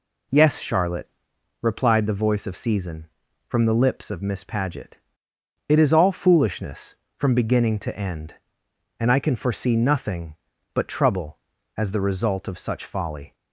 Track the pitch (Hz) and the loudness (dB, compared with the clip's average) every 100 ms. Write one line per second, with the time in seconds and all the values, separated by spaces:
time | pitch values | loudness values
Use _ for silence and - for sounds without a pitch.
0 | _ _ _ 139 156 - - 104 87 87 | _ _ _ 4 4 2 -2 0 0 -4
1 | - _ _ _ _ _ 117 - 127 110 | -8 _ _ _ _ _ -4 2 2 4
2 | 107 98 107 104 - 87 117 104 87 80 | 2 0 0 0 -2 -4 -2 -2 -2 -10
3 | 80 _ _ _ _ 117 113 113 127 - | -12 _ _ _ _ 0 2 4 2 0
4 | - 92 98 98 - 107 95 69 - - | -6 -4 -2 -4 -4 -4 -4 -6 -14 -20
5 | _ _ _ _ _ _ - 151 151 156 | _ _ _ _ _ _ 2 4 6 6
6 | 190 - 180 170 110 - 85 73 - - | 4 2 4 4 4 -2 -10 -8 -12 -14
7 | _ _ 135 123 113 123 117 107 127 - | _ _ 0 2 2 2 2 -2 -4 -4
8 | 98 80 78 - _ _ _ _ _ _ | -4 -4 -10 -16 _ _ _ _ _ _
9 | 117 131 156 120 127 - 127 113 123 147 | 0 2 0 -2 -2 -2 0 2 2 0
10 | - 87 82 78 _ _ _ - - - | -2 -6 -8 -14 _ _ _ -6 -4 0
11 | 135 95 76 - _ _ _ - 104 101 | 0 0 -6 -14 _ _ _ -4 -2 0
12 | 98 92 110 98 - 92 - 87 - 98 | 0 0 -2 -2 -4 -6 -6 -6 -6 -6
13 | 82 76 69 _ _ | -4 -6 -12 _ _